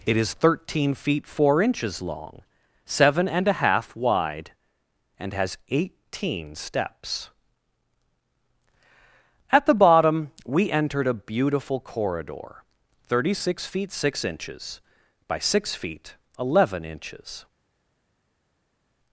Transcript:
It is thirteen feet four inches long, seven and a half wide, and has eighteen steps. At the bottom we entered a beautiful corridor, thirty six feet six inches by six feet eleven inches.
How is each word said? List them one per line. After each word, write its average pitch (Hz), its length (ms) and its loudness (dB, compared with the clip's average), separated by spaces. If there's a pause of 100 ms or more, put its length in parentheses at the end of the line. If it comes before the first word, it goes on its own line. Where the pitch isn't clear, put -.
It 113 140 0
is 110 160 0
thirteen 151 600 0
feet 147 320 -2
four 147 340 4
inches 190 400 -2
long, 78 400 -8 (440)
seven 147 420 4
and 180 200 0
a 196 60 2
half 110 420 0
wide, 87 560 -2 (680)
and 98 140 -6
has 95 260 -2 (100)
eighteen 123 840 -6
steps. - 760 -8 (2250)
At 285 160 6
the 294 80 6
bottom 160 560 6 (120)
we 160 280 0
entered 143 340 0
a 127 80 2
beautiful 131 640 -2
corridor, 85 840 -6 (420)
thirty 131 300 0
six - 320 -4
feet 190 240 -6
six - 340 -4
inches - 560 -10 (460)
by - 100 -2
six - 380 -2
feet - 400 -12 (240)
eleven 127 440 2
inches. - 640 -14 (1700)